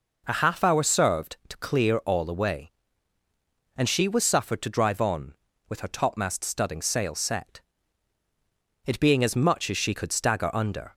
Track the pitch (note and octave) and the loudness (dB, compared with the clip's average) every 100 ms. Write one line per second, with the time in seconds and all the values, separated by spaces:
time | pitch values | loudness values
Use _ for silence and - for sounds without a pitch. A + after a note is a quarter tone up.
0 | _ _ - A#2+ D#3 E3+ F#3 D#3 D3 - | _ _ -6 0 0 2 2 4 2 4
1 | C#3 E2 D#2+ - _ - - C#3 A2 A2+ | 4 2 -4 -16 _ -12 -2 2 2 2
2 | - F2+ E2 F2 G#2 D2+ D2+ _ _ _ | 0 0 0 -2 -2 -2 -10 _ _ _
3 | _ _ _ _ _ _ _ - B2 - | _ _ _ _ _ _ _ -2 0 2
4 | G3 A3+ - D#3+ - A2 A#2 A#2+ A2 G2+ | 2 2 2 2 0 -4 -2 2 2 2
5 | A2 E2 C2+ - _ _ _ G#2 - - | 0 0 -6 -18 _ _ _ -10 -8 -2
6 | C3+ - F#2+ - - - G#2 D#2+ - B2 | -2 0 -4 -4 -8 -4 -4 -2 -4 -2
7 | F#2 D2+ - G#2+ - - _ _ _ _ | -4 -4 -4 -6 -8 -20 _ _ _ _
8 | _ _ _ _ _ _ _ _ - B2 | _ _ _ _ _ _ _ _ -6 2
9 | D3 C3+ A#2+ B2 E3 - - F#2+ - G2+ | 4 4 2 2 2 0 -2 -4 -2 -4
10 | E2+ - B2 G#2+ F2 A2+ A2 F#2 - | -4 -2 0 0 -2 -2 -2 -4 -10